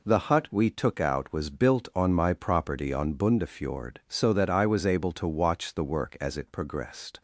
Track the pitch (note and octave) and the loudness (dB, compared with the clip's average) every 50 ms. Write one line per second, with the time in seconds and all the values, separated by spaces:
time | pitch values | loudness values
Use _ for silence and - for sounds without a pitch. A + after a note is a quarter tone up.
0 | _ G#2 A2 G2 - - D3 D#3 D3+ - - G2+ A2+ A2 - - - A#2+ - - | _ 4 2 2 4 4 2 2 2 0 0 2 2 2 0 0 -2 -2 0 0
1 | E2+ D2 C2+ C#2 C2+ - - D#2 D2+ D2 C#2+ - B2 C3 C3 B2 - - _ F#2 | 0 0 0 -2 -4 -4 -6 -6 -6 -6 -2 2 4 4 4 2 -2 -4 _ 2
2 | F#2 F#2 F#2 E2+ E2 F2+ F2 - - - F2+ E2 D#2 - C#2+ C2 C#2+ C#2 C2+ C2+ | 2 4 4 4 2 2 0 -2 0 0 0 0 0 -2 -6 -4 -4 -4 -2 -2
3 | D2+ D2+ D2 C2+ G2+ G#2+ A#2+ A2 F2 - - - D2+ C2+ C#2 C2+ A#1+ A#1+ - - | -2 -2 -2 0 2 2 2 2 0 -4 -8 -8 -8 -6 -6 -8 -10 -12 -14 -18
4 | _ _ - - - A2+ G#2 G2+ G2 F2+ F2+ F#2+ G#2 G#2+ G#2+ G2 E2+ G2 F#2 F2+ | _ _ -4 0 2 2 4 2 2 2 2 2 2 2 2 2 2 2 0 2
5 | - F2+ E2 - F#2+ E2+ D#2 D#2 E2+ E2 E2+ - - - - - D#2 C#2 D#2 D2+ | 0 -2 -4 -2 -4 -4 0 2 2 2 0 0 -6 -8 -4 -4 -4 -2 -2 -4
6 | C2+ - - - C#2+ C#2 C2+ D2 C#2 _ - - E2 C#2 - D2 B1 - - - | -4 -6 -8 -6 -6 -6 -6 -6 -10 _ -8 -8 -8 -6 -6 -8 -8 -8 -12 -16
7 | - - - - | -16 -16 -16 -18